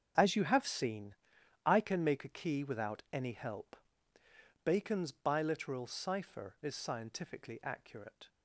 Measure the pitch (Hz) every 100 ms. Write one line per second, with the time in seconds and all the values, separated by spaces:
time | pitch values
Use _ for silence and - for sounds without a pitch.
0 | _ - 196 214 156 262 - - 123 107
1 | 101 - _ _ _ _ - 202 220 185
2 | 160 143 135 - 175 143 139 113 107 107
3 | _ 139 127 110 120 101 - - _ _
4 | _ - _ - - _ - 190 - 208
5 | 170 - 147 151 156 156 - 131 120 -
6 | - 196 180 - 101 _ 151 - - 120
7 | 110 - 170 - - 117 135 - - 110
8 | 107 _ - _